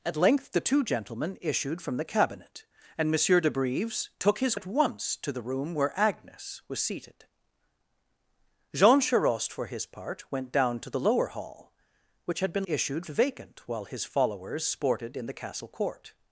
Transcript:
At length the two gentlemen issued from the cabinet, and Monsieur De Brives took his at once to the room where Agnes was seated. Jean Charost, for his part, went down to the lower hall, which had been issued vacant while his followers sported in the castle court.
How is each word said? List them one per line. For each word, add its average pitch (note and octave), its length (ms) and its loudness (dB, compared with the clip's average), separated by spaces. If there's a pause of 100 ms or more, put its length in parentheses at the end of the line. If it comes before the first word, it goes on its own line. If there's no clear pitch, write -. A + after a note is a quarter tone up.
At D#3+ 120 -4
length A3+ 340 4
the - 100 2
two C#4+ 220 2
gentlemen B2+ 580 -2
issued D#3+ 400 -2
from B2+ 160 -2
the - 80 -2
cabinet, - 600 0 (320)
and D#3 140 0
Monsieur F3 280 4
De D#3 120 4
Brives C3+ 680 -2
took G3+ 220 2
his B3+ 200 0
at - 120 -6
once G#3 520 -2
to - 140 -6
the A#2+ 100 -6
room C3+ 320 -4
where D3 240 0
Agnes - 680 -4
was C3 140 -4
seated. - 440 -8 (1500)
Jean A3 260 8
Charost, D3 520 2
for A#2+ 160 -6
his A#2 180 -6
part, - 460 -10
went C3 200 -6
down B2 280 2
to - 100 -12
the B2+ 100 -2
lower F3 280 2
hall, - 440 -10 (540)
which F3 140 -4
had F#3 120 0
been F#3+ 140 -2
issued D#3+ 420 -4
vacant F#3 580 -2
while A2+ 180 -4
his A#2+ 200 -8
followers A2+ 640 0
sported B2 500 -2
in A#2+ 100 -6
the C3 80 -6
castle A2 340 -10
court. - 460 -6 (180)